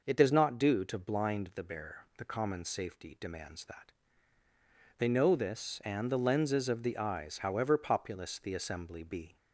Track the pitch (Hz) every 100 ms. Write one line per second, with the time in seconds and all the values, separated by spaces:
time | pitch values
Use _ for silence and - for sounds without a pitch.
0 | - 135 135 156 151 120 143 113 95 104
1 | 92 107 107 104 95 - 87 80 78 -
2 | - - - 110 107 92 85 - 90 -
3 | 76 - 92 82 78 82 - - - _
4 | _ _ _ _ _ _ _ _ - _
5 | 120 123 160 165 98 107 - - 104 101
6 | 120 127 123 143 151 139 127 117 120 110
7 | 107 87 76 - 98 101 131 151 - 110
8 | - 95 90 - 101 92 - 90 87 85
9 | 85 90 80 _ _